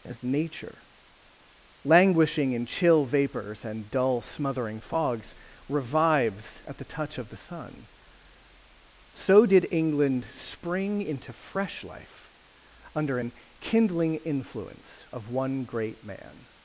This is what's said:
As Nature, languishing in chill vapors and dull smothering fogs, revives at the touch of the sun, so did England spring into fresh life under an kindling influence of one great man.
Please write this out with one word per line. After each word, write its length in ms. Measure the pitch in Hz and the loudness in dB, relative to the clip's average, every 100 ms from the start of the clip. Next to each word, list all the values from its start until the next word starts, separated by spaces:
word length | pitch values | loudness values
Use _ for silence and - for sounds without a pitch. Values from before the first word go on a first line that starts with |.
As 200 | 90 110 | -12 -8
Nature, 560 | 123 139 165 - - - - - - - - - - - - - | -2 -2 -2 -8 -14 -16 -20 -20 -20 -20 -20 -20 -20 -20 -20 -8
languishing 680 | 139 170 190 170 156 160 135 | 6 8 8 6 4 2 0
in 120 | 120 | -2
chill 400 | 117 - 175 160 | -4 2 6 6
vapors 580 | 131 139 139 123 101 107 | 4 2 0 -2 -8 -8
and 240 | 113 110 104 | -6 -8 -4
dull 300 | 131 131 123 | 0 2 0
smothering 580 | - - 139 131 110 110 | -4 -4 -4 -2 -4 -6
fogs, 560 | - 165 147 117 - - - - - | -4 -2 -2 -2 -8 -16 -20 -20 -4
revives 960 | 143 120 156 165 151 117 101 - - - | -4 0 2 4 4 2 -2 -14 -14 -14
at 100 | 139 | -12
the 60 | |
touch 340 | 127 - 151 - | -10 -6 -6 -6
of 120 | 110 | -10
the 80 | 101 | -12
sun, 500 | - 170 101 - - - - - - - - - - - - - - | -12 -12 -12 -16 -20 -20 -20 -20 -20 -20 -20 -20 -20 -20 -20 -20 -20
so 320 | - - 196 | -6 6 8
did 220 | 226 190 - | 8 6 4
England 540 | 165 160 147 139 127 113 | 0 2 2 2 0 -4
spring 680 | - - - 170 185 196 208 | -12 -12 -8 -4 -4 -2 -4
into 320 | 190 135 - | -4 -6 -8
fresh 520 | - - 190 196 - | -16 -8 -6 -6 -8
life 480 | 90 - - - - - - - - - - 156 | -12 -14 -18 -20 -20 -20 -20 -20 -20 -20 -8 -4
under 240 | 151 127 | -2 -2
an 140 | 120 - - - | -4 -8 -20 -16
kindling 560 | - 226 220 170 165 156 | 0 2 4 2 0 0
influence 880 | 165 143 123 113 92 - - - - | -2 -4 -4 -10 -10 -14 -18 -18 -12
of 160 | 123 107 | -12 -6
one 360 | 127 131 135 | -4 -2 -4
great 400 | 123 117 110 - | -4 -4 -6 -8
man. 420 | 104 95 - 76 - - | -14 -14 -16 -20 -20 -20